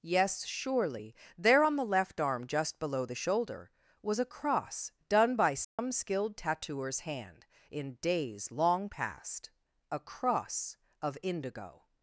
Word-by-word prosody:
Yes, 185 Hz, +3 st, +2 dB
surely, 135 Hz, -, -1 dB, 0.2 s
there 245 Hz, -, +9 dB
on 305 Hz, -1 st, +5 dB
the 270 Hz, -2 st, +1 dB
left 190 Hz, -5 st, +1 dB
arm, 130 Hz, -4 st, 0 dB
just 155 Hz, +4 st, -1 dB
below 135 Hz, -5 st, -2 dB
the 125 Hz, 0 st, -8 dB
shoulder, 205 Hz, -, -1 dB, 0.3 s
was 210 Hz, +2 st, -1 dB
a 250 Hz, -, +3 dB
cross 285 Hz, +3 st, -2 dB, 0.2 s
done 225 Hz, +4 st, +6 dB
by 210 Hz, -, +5 dB
some 225 Hz, -, -3 dB
skilled 210 Hz, -2 st, -1 dB
tattooer's 145 Hz, -4 st, -3 dB
hand 125 Hz, -, -9 dB, 0.2 s
in 140 Hz, -3 st, -7 dB
days 130 Hz, -, -2 dB
long 175 Hz, +5 st, +3 dB
past -, -, -6 dB, 0.4 s
a -, -, -2 dB
cross -, -, -1 dB, 0.2 s
of 145 Hz, -2 st, -3 dB
indigo. 130 Hz, -, -7 dB
170 Hz, 140 wpm, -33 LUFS, 135-210 Hz, 0.4 s, there